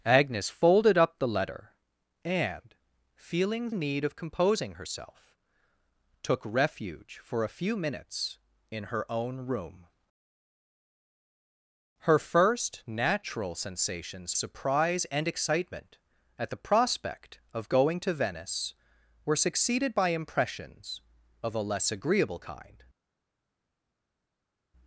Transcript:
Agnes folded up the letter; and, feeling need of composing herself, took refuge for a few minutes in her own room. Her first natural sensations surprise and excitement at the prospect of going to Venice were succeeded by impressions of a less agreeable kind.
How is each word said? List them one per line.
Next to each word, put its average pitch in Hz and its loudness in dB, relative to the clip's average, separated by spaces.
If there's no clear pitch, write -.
Agnes 127 4
folded 196 6
up 165 4
the 131 0
letter; - -2
and, 131 -2
feeling 214 -2
need 143 0
of 147 -2
composing 175 0
herself, - -14
took 135 0
refuge 107 -4
for 113 -4
a 107 -2
few 208 -4
minutes 147 -8
in 107 -6
her 110 -4
own 120 -2
room. 92 -6
Her 156 6
first - 2
natural 117 -2
sensations 90 -6
surprise 156 -2
and 151 -2
excitement - -4
at 120 -4
the 107 -8
prospect - 0
of 113 -6
going 151 4
to 190 -2
Venice 95 -4
were 151 2
succeeded 240 0
by 185 2
impressions - -4
of 110 -2
a 110 0
less 104 0
agreeable 117 0
kind. - -14